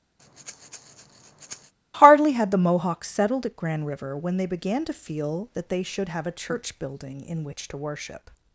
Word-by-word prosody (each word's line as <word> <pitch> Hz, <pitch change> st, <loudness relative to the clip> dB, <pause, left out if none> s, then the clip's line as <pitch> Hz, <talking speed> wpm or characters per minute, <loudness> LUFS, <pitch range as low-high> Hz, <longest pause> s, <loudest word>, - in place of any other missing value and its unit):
Hardly 295 Hz, +1 st, +10 dB
had 220 Hz, -5 st, -1 dB
the 200 Hz, -, +2 dB
Mohawks 175 Hz, -1 st, 0 dB
settled 245 Hz, +5 st, 0 dB
at 230 Hz, -1 st, -6 dB
Grand 155 Hz, -3 st, -5 dB
River 140 Hz, -1 st, -8 dB
when 180 Hz, +4 st, -4 dB
they 190 Hz, 0 st, -1 dB
began 190 Hz, -, -4 dB
to 325 Hz, -, -6 dB
feel 160 Hz, -, -7 dB
that 170 Hz, +1 st, -9 dB
they 185 Hz, -1 st, -2 dB
should 195 Hz, +1 st, -5 dB
have 170 Hz, 0 st, -6 dB
a -, -, -4 dB
church 235 Hz, +7 st, -7 dB
building 135 Hz, 0 st, -12 dB
in 165 Hz, -1 st, -8 dB
which 145 Hz, 0 st, -11 dB
to -, -, -11 dB
worship. 150 Hz, +1 st, -10 dB
175 Hz, 170 wpm, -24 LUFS, 150-210 Hz, -, Hardly